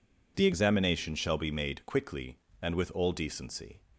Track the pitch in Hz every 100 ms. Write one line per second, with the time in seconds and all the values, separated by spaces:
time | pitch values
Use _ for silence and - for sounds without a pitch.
0 | _ _ _ - 196 82 104 104 92 82
1 | - 78 85 78 80 76 71 67 - 139
2 | 135 73 64 62 _ - 87 87 87 95
3 | 90 85 76 - 62 - 53 - _